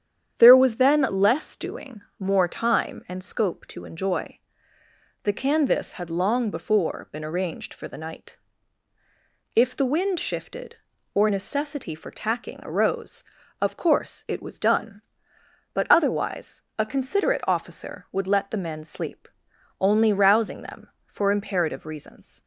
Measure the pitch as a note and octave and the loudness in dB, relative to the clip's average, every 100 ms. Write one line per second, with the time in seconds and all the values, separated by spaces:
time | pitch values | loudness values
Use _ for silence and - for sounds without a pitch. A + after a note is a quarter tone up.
0 | _ _ _ _ A#3+ B3+ C4 A3 C4 D4+ | _ _ _ _ 10 10 6 4 2 4
1 | C#4 F#3+ G3+ D4 - - - - - G3+ | 0 2 2 2 -2 -4 -8 -8 -12 -16
2 | _ _ F#3+ G3 F3 - A#3 F#3+ - - | _ _ 0 0 0 -2 0 0 -2 -10
3 | - F#3 - - G3+ - - F3 F3 D#3+ | -10 -4 -4 0 -2 -2 -14 -12 -10 -6
4 | F#3+ E3+ - - _ _ _ _ _ _ | -2 -2 -4 -18 _ _ _ _ _ _
5 | _ _ - G#3 C4 D#4 C4 D3 - - | _ _ -4 -2 0 2 2 2 0 -6
6 | F3 E3 F#3+ B3 A3+ E3 - G#3+ D#3+ - | -4 0 0 0 -2 -4 0 2 2 -4
7 | - D#3 D#3 F3 F#3 - - - D#3 C#3+ | -10 -8 -4 -4 -4 -6 -12 -10 -10 -8
8 | D#3+ - - - _ _ _ _ _ _ | -10 -10 -18 -20 _ _ _ _ _ _
9 | _ _ _ _ _ - B3+ - C4 D#4 | _ _ _ _ _ 2 2 0 0 0
10 | G4 F#4 - E3 - - - - _ _ | 0 -2 -4 -6 -8 -12 -12 -18 _ _
11 | _ G3+ G#3+ G3 - C#4 D4+ - - D#3 | _ 0 2 0 -2 -2 -4 -6 -8 -10
12 | - - G#3 A#3 - - - F3 G#3+ - | -12 -8 -6 -4 -8 -12 -6 0 0 0
13 | - - - _ _ _ G3+ - E4+ D4 | -8 -10 -12 _ _ _ -4 0 2 2
14 | - - - F3+ - - G#3+ G#3 - G3 | 0 -8 -4 -6 -6 -2 0 0 -2 -18
15 | _ _ _ _ _ _ _ - - D#4+ | _ _ _ _ _ _ _ -4 4 4
16 | C#4 D#3 A2 - - - _ - G#3+ C4+ | 4 0 -4 -4 -8 -8 _ -4 -2 0
17 | C4 G4+ D#4+ - - F3 - E3+ - - | 0 2 2 0 0 -2 -2 -4 -4 -10
18 | - F#3+ F#3 G3+ - G3+ E3+ D#3 D#3 - | -6 -4 2 0 0 -4 -4 -6 -4 -4
19 | D#3+ - - _ _ _ _ _ G3 G#3+ | -4 -6 -20 _ _ _ _ _ 2 4
20 | A3 G3 G3 A3 G#3 A#2+ - - - _ | 4 4 4 4 2 -6 -10 -14 -18 _
21 | _ - G3+ G3+ G3 F#3+ D#3+ D#3 D#3 D#3 | _ -2 0 0 -2 -2 -2 -4 -8 -8
22 | - - - - | -8 -10 -14 -14